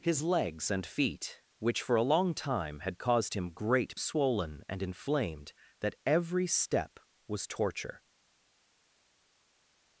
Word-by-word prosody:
His 165 -4 +3
legs 130 - +1
and 95 -2 0
feet, - - -2 0.2
which 115 +2 +1
for 125 - +2
a 110 - +5
long 165 +8 +3
time 95 - -3
had 85 - -5
caused 120 -3 +2
him 90 -3 -4
great 120 +8 +1
swollen 110 - +1
and 95 0 -6
inflamed 95 - -3 0.3
that - - -2
every 175 +4 +2
step 170 - +2 0.3
was - - -1
torture. - - -4
120 Hz, 125 wpm, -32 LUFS, -, 0.3 s, a